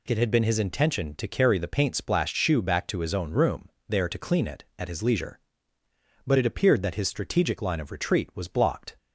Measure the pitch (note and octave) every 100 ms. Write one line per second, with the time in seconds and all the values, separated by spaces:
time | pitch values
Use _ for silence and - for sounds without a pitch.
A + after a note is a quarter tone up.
0 | - A2 A#2 A#2 A2+ A2 G2 - D#3 -
1 | D#2 D2+ - - B2+ F#2+ E2+ - C#3+ -
2 | - F#2 D#2 - - C#3+ F#2 F2 - F#2
3 | E2 F#2+ E2 F#2+ D#3 D#2+ - _ - G#2
4 | F2 - - F3 G2 - - - E2+ E2+
5 | A2+ G2+ - - _ _ _ _ _ _
6 | _ _ - C3+ A#2+ - G3 B2 F#2 G#2+
7 | G2 - G2 F3 E3 G#2 F#2+ E2 D2 D#2+
8 | - E3 D#2+ - F2+ B2 G2+ - - -
9 | _